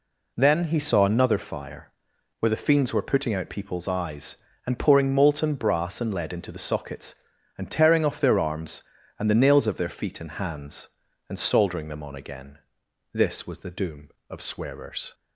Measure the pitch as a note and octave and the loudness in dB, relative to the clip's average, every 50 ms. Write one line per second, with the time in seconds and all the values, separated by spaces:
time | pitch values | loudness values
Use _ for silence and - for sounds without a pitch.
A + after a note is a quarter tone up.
0 | _ _ _ _ _ _ _ - B2+ C#3+ D3+ E3 F3 D3+ D#3+ D3+ - - - G#2 | _ _ _ _ _ _ _ 4 4 4 4 4 0 0 0 0 2 4 4 4
1 | G2 G2 G#2+ A#2+ C3 A#2 A2 F#2 - - E2 C#2+ C#2+ C#2 D2 C#2+ - _ _ _ | 4 4 4 2 4 4 2 0 -2 -6 -10 -8 -8 -10 -12 -14 -16 _ _ _
2 | _ _ _ _ _ _ _ _ - A2+ A2 - - - D3 D3 C3+ A#2 - G#2+ | _ _ _ _ _ _ _ _ -2 -2 0 0 2 2 2 2 2 0 -2 -2
3 | - - - C3+ - B2 G#2 F#2+ E2+ - - G#2 F#2+ - F#2 F2+ E2+ G2 F#2 F#2 | -2 0 -2 0 0 0 -2 -4 -4 -6 -8 -10 -6 -6 -6 -4 -2 -2 -2 -2
4 | F2+ D#2+ D2+ D2 - - - _ _ _ _ _ _ - B2+ - - - C#3 C#3 | -2 -4 -6 -6 -6 -6 -6 _ _ _ _ _ _ -6 -4 0 4 4 4 4
5 | C3+ C3+ C3+ C#3 C#3+ D3 D3 - D#3 D3+ D3 - - G#2+ F2+ E2 E2+ F2+ - - | 4 2 2 4 4 4 4 2 -2 -2 -2 -2 0 0 0 0 -2 -2 -2 -2
6 | A#2+ A2+ G2+ F2+ D#2+ D#2 F2 E2+ - - E2+ F2 - - A2 G#2+ - - - - | -2 -2 -2 -4 -4 -4 -8 -8 -10 -8 -6 -4 -2 -2 -2 -2 -4 -8 -6 -4
7 | - - - _ _ _ _ _ _ _ _ - F#2+ - - - D#3 D#3+ E3 D#3+ | -4 -4 -4 _ _ _ _ _ _ _ _ -10 -6 -4 2 4 6 6 6 4
8 | D#3+ D3 - - - C3 A2+ G2 E2 D#2 D2+ D#2 E2 E2 - - _ _ _ _ | 2 -2 0 2 2 4 4 4 2 0 -2 -4 -4 -4 -4 -6 _ _ _ _
9 | _ _ _ _ G#2+ G#2+ G#2+ A2+ C3 C#3 C#3+ C#3+ - A2 F2+ - F2 E2 - - | _ _ _ _ 0 2 4 4 6 6 6 4 4 2 -2 -2 -4 -6 -4 -6
10 | A2 F#2+ - - E2 D#2 - - G2 F2 D#2+ D2 C#2+ C#2+ - - - _ _ _ | -6 -6 -6 -6 -8 -8 -6 -6 -6 -6 -6 -8 -6 -6 -6 -6 -6 _ _ _
11 | _ _ _ _ _ _ G2+ F#2+ - - - A#2 G#2 F#2 F2+ E2+ D#2 D#2 D2+ D2+ | _ _ _ _ _ _ -2 0 2 4 4 4 4 4 0 -6 -6 -6 -8 -8
12 | D2+ C#2+ C#2+ C#2 - - C#2 C2 C2+ C#2 C#2+ - _ _ _ _ _ _ _ _ | -8 -10 -10 -12 -10 -10 -12 -12 -12 -16 -20 -20 _ _ _ _ _ _ _ _
13 | _ _ - A2 G#2+ F2 - - - - E2+ - - F#2 E2+ - G2 E2+ D2+ C#2+ | _ _ 2 2 2 2 2 -2 -2 -4 -10 -8 -10 -10 -4 -2 -4 -4 -4 -10
14 | D2 C#2+ _ _ _ _ - E2+ - - - - E2 C#2+ C2+ C#2 C2 C#2 - - | -18 -20 _ _ _ _ -8 -4 -4 -4 -2 -4 -8 -8 -8 -10 -12 -10 -8 -8
15 | - - - _ _ _ _ | -8 -8 -12 _ _ _ _